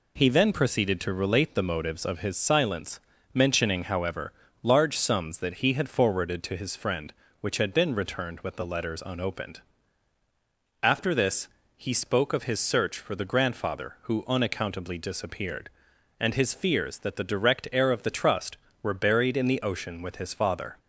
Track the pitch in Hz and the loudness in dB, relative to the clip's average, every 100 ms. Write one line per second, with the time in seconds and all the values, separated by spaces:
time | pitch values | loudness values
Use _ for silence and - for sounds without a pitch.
0 | _ - 135 139 220 - 131 - 98 92 | _ 4 6 8 4 4 2 2 0 0
1 | - 92 98 117 151 - 92 82 80 78 | 0 0 4 4 4 0 0 -2 -2 -4
2 | 92 90 104 - - 151 120 85 - - | -6 -4 -4 -2 2 2 2 -4 -8 -14
3 | _ _ _ 127 135 131 113 90 87 95 | _ _ _ 2 4 4 2 0 0 0
4 | 87 82 73 _ _ _ 113 131 156 - | 0 -4 -10 _ _ _ 4 4 4 0
5 | - 104 80 78 90 90 131 127 - - | 0 0 0 -6 -6 0 0 0 -2 4
6 | 120 92 85 87 - 90 95 - 110 85 | 4 4 0 -2 -4 -6 -6 -6 -4 -4
7 | 76 _ _ _ 104 - 104 156 175 107 | -8 _ _ _ -6 -2 0 2 2 0
8 | 92 - 87 85 95 - 87 87 85 80 | -2 -6 -8 -6 -8 -6 -4 -4 -4 -8
9 | - 87 95 - - - _ _ _ _ | -8 -4 -6 -6 -12 -14 _ _ _ _
10 | _ _ _ _ _ _ _ _ 113 143 | _ _ _ _ _ _ _ _ 2 2
11 | 190 143 95 - - _ _ _ - 120 | 0 2 2 0 -6 _ _ _ -2 -2
12 | - 123 143 147 - 110 - 131 95 - | 2 0 2 -2 -2 -2 0 2 0 -6
13 | - 98 95 123 131 113 85 73 60 - | -8 -6 0 0 0 -2 -4 -4 -10 -12
14 | - 110 - 127 113 - 107 92 87 87 | -4 -4 0 0 0 0 -2 -4 -8 -6
15 | 98 87 87 - 95 69 - _ _ _ | -6 -8 -10 -6 -6 -6 -12 _ _ _
16 | _ _ 113 110 131 - 190 123 69 - | _ _ -2 2 0 0 0 0 -2 -6
17 | 104 - 92 101 113 131 - 127 131 120 | -6 -4 -4 2 2 2 0 2 2 2
18 | - - 160 98 - - _ _ 107 98 | -2 2 2 2 -4 -14 _ _ -4 0
19 | 101 110 127 131 127 131 104 90 - 85 | 2 4 2 2 0 0 -2 -4 -8 -8
20 | 87 - 92 - 104 85 58 - | -10 -8 -10 0 0 0 -6 -12